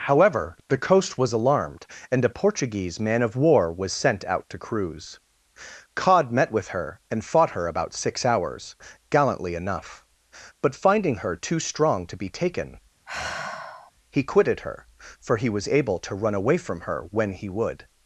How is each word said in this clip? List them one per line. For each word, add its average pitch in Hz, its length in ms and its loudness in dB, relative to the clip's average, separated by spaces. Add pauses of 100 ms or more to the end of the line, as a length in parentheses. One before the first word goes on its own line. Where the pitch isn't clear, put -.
However, 143 520 4 (120)
the 131 100 2
coast 185 400 2
was 127 120 2
alarmed, 113 540 0 (240)
and 127 160 4
a 117 140 0
Portuguese 104 600 0
man 110 220 2
of 113 140 0
war 127 360 4
was 92 220 -4
sent 117 360 0
out 90 220 -2
to - 100 -12
cruise. 87 600 -6 (800)
Cod 170 340 4
met 123 220 2
with 107 160 0
her, 85 320 -8 (100)
and 113 140 -4
fought 160 260 2
her 87 160 -4
about 82 280 -4
six - 300 -4
hours, 90 520 -2 (340)
gallantly 104 460 2
enough; 87 500 -6 (560)
but 135 140 0
finding 190 400 2
her 90 180 -4
too - 240 -4
strong 139 480 0
to 98 100 -12
be 95 120 -8
taken, 87 500 -6 (1300)
he 143 100 2
quitted 143 380 2
her, - 260 -12 (340)
for 123 180 0
he 120 120 0
was 101 160 -2
able 117 320 2
to - 160 -8
run 104 220 -2
away 120 220 2
from 87 240 -6
her 80 280 -6
when 104 220 0
he 95 160 -10
would. 92 400 -6 (180)